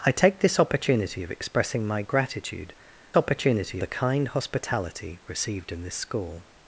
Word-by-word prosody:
I 135 - +6
take 190 +8 +5
this 190 -2 +4
opportunity 135 - +3
of - - -8
expressing 115 -3 -1
my 105 0 -1
gratitude 135 +5 -2 0.4
opportunity - - +3
the - - -3
kind 135 +2 0
hospitality - - -3
received 95 -5 -4
in 85 +1 -8
this 90 - -7
school. 85 -7 -5
125 Hz, 145 wpm, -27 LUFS, 100-140 Hz, 0.4 s, I